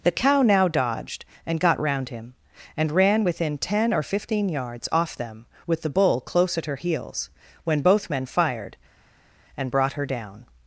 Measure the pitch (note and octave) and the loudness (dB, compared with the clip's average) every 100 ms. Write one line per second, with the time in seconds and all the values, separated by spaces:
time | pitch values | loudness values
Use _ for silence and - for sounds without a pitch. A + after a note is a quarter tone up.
0 | F3+ - C4 C#4+ B3 G3 F#3 D3+ B2+ G#2+ | 0 2 2 4 4 4 4 2 0 -4
1 | - - - - - D#3+ F3+ D3+ D3 C#3 | -8 -12 -14 -14 -6 0 0 2 0 -2
2 | C3 A#2 A2+ - _ - - - D#3 D#3+ | -4 -10 -12 -18 _ -20 -14 -2 0 4
3 | F#3+ A3 G3+ - D#3 D3 - G#3 A#3 E3+ | 4 4 0 0 -4 -4 -2 0 2 0
4 | C#3 G3 - G#3+ G3+ D3+ B2 A#2+ - D#3+ | -2 -4 -2 0 0 -2 -4 -8 -2 0
5 | E3+ - A#2 A2 A#2 - - E3 D3+ F#3 | 0 -4 -8 -8 -18 -14 -2 -2 0 2
6 | G3 B2+ - F3 F3+ - D#3 C#3 F3 D3 | 4 2 2 2 2 0 -4 -4 -2 -4
7 | - - - _ - - - D3+ D3 G#3 | -4 -10 -12 _ -20 -10 -2 2 4 4
8 | - C#3 C3 - D#3+ A#2 G2 - _ _ | 2 -4 0 0 0 -2 -10 -16 _ _
9 | _ _ _ _ _ - C3 C#3 C3+ C#3+ | _ _ _ _ _ -6 -2 0 0 -2
10 | C#3 B2 G#2+ G#2 A#2 _ | -4 -6 -8 -14 -20 _